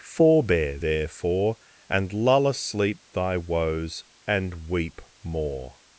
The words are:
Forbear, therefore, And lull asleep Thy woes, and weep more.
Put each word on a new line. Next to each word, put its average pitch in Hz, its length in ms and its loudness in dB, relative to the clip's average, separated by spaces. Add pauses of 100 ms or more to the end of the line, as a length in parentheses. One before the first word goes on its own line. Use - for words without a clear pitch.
Forbear, 98 760 2
therefore, 82 800 0 (320)
And 95 240 -2
lull 127 360 2
asleep 104 640 -2
Thy 92 240 -2
woes, 82 680 -2 (240)
and 90 420 -4
weep 85 320 -4 (220)
more. 73 560 -6 (200)